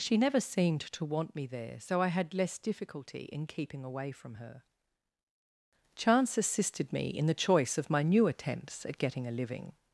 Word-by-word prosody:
She 230 - +3
never 265 +3 +5
seemed 175 - +1
to 165 - -4
want 160 +2 -3
me 145 -3 -5
there, 120 -3 -10
so 180 - 0
I 185 - +4
had 180 -2 -1
less 185 -1 -1
difficulty 195 - -7
in 150 +1 -6
keeping 150 -3 -8
away 135 +2 -7
from 120 -3 -15
her. 120 +3 -16 1.3
Chance 240 +1 +4
assisted 190 -8 +1
me - - -2
in 150 - -1
the 160 - +4
choice 165 -8 +4
of 155 -1 -2
my 145 -1 +3
new 205 +9 +6
attempts 160 - -4
at - - -7
getting 130 -2 -2
a - - -6
living. 125 +1 -6
155 Hz, 185 wpm, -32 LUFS, 135-185 Hz, 1.3 s, new